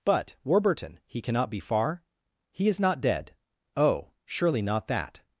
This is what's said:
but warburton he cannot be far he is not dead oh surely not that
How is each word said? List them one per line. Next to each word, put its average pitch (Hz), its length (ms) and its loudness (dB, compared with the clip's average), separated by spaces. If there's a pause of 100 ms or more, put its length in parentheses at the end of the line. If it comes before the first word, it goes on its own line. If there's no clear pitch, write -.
but - 400 0
warburton 156 640 0
he - 160 -8
cannot 117 300 -2
be 104 80 -6
far 120 420 -2 (500)
he 196 160 0
is 208 120 2
not 185 220 0
dead 107 340 -2 (420)
oh 131 360 2 (120)
surely 147 380 0
not 107 240 -2
that 95 340 -6 (200)